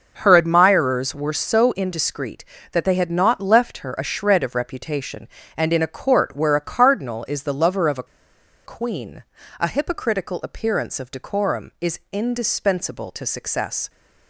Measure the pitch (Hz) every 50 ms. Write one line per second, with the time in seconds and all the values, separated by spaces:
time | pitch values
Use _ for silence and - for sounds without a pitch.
0 | _ _ _ - - 208 185 170 165 165 165 175 180 196 202 175 143 131 131 123
1 | 131 135 - 143 143 147 151 - - - - 220 233 254 - - 190 185 175 160
2 | - - - - 135 110 - - - _ - - - - - 175 160 196 185 180
3 | 180 165 170 175 185 214 247 - 196 190 214 240 240 - - - - 131 - -
4 | 143 - - - - 208 202 175 143 120 - 123 123 - - 127 - - 156 143
5 | 131 - - - - - - - - - _ - 160 160 170 160 160 - - -
6 | - 269 262 180 - - - 143 156 151 147 147 _ - - - 247 269 277 202
7 | 147 120 113 110 117 - 147 139 - 147 139 139 160 180 185 196 175 151 139 131
8 | 123 _ _ _ _ _ _ _ _ _ _ _ _ - - - 233 240 208 143
9 | 113 98 - - - _ _ - - - - - 170 170 - 269 302 - 240 -
10 | - 233 208 190 - - 185 - - 143 - - - 226 214 156 123 - - -
11 | 127 - - 131 - - - 202 208 180 127 110 - 67 _ _ 170 175 - -
12 | _ _ - 202 226 247 247 240 226 - - - _ 202 185 180 - - 117 -
13 | 113 95 _ - 127 - - 123 - - - 127 104 95 - - - - _ _
14 | _ _ _ _ _